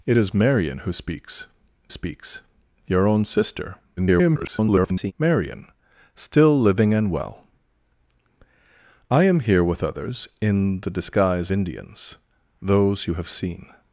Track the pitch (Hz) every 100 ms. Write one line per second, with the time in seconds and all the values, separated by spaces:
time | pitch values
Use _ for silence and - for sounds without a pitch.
0 | - 117 101 101 120 131 78 67 - 87
1 | - 78 - - - _ _ _ _ -
2 | 87 67 - - _ _ _ _ - 92
3 | 101 107 104 - 107 - 80 - _ -
4 | 92 92 175 156 - - 110 190 185 185
5 | 196 - 160 147 80 - - _ _ _
6 | _ - - 151 156 147 107 95 107 110
7 | 107 76 50 - _ _ _ _ _ _
8 | _ _ _ _ _ _ _ _ _ _
9 | _ 131 190 175 110 92 87 82 78 78
10 | 80 123 - _ 107 98 98 95 98 92
11 | - 104 95 90 87 98 90 55 50 -
12 | - - _ _ _ _ 92 101 98 101
13 | - 85 87 - 90 85 - _ _